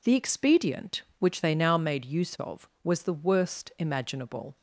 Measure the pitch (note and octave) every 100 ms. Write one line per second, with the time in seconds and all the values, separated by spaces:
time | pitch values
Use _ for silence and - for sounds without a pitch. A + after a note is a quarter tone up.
0 | - B3+ - - C#4 E4+ E3+ E2+ F#3+ -
1 | - _ F#3 - E3 D#3 E3 E3+ D#3+ C#3+
2 | B2 D#3+ F3 - - E2 - _ E3+ E3+
3 | - D#3+ E3+ F#3+ F3+ - - - E3 C#3
4 | A#2+ C3+ B2 - - -